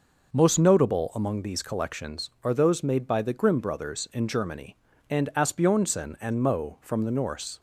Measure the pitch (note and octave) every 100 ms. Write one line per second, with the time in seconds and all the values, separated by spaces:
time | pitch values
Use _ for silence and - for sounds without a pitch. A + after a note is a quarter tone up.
0 | _ _ _ B2+ D#3+ D#3+ E3+ F#3+ A#2+ F2+
1 | E2 A2+ G#2 G#2 G2+ F#2 - G2+ E2 -
2 | D2+ D2+ - _ B2 B2 D#3+ E3+ C#3 C3
3 | B2+ A2+ A2 B2 G#3+ D3+ G2+ D#2 D2 -
4 | - B2 A2+ B2 F#2+ D2+ C2+ _ _ _
5 | _ D3 C#3 - D3+ - F3 G#3+ F#3 -
6 | - - A#2 A#2 C3 F#2 D2+ - - A2+
7 | A2 B2+ A2+ D2 - -